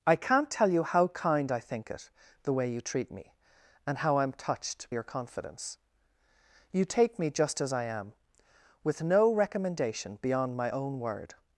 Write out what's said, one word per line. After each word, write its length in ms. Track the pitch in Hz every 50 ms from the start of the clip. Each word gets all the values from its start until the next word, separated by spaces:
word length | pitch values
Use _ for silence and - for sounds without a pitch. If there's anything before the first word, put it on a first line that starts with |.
| _
"I 80 | 165 165
can't 340 | 160 - - 254 269 302 294
tell 200 | - - 226 196
you 140 | 180 165 160
how 260 | - - 175 180 180
kind 420 | - - - 175 151 147 143 131
I 80 | 127 117
think 320 | - - 127 110 110 -
it 180 | - - - - _ _ - - _ _ _
the 100 | 143 135
way 160 | 131 127 123
you 100 | 117 120
treat 300 | - - - 135 117 -
me, 220 | - 98 - - _ _ _ _ _ _ _ _ _ _ _
and 140 | 143 143 -
how 180 | - 156 143
I'm 160 | 143 135 135 127
touched 540 | - - - 131 - - - - - - -
your 140 | 120 117
confidence. 760 | 110 - - 135 123 - - 95 - 76 - - - - - _ _ _ _ _ _ _ _ _ _ _ _ _ _ _ _ - _ _
You 140 | - 185 190
take 340 | - - 240 233 226 - -
me 120 | 170 151
just 300 | 135 - 151 143 - -
as 120 | 147 131
I 120 | 131 123 120
am, 300 | 117 110 107 98 104 - _ _ _ _ _ _ _ _ _ _ _ _ _
with 200 | _ 156 147 -
no 300 | 160 165 180 202 220 233
recommendation 840 | 226 208 202 190 - 202 190 185 175 156 139 113 107 - - 95 104 101
beyond 360 | - 127 131 131 131 127 123
my 140 | 123 120 120
own 300 | 110 135 139 139 139 131
word." 360 | 120 117 104 98 85 - - _ _ _ _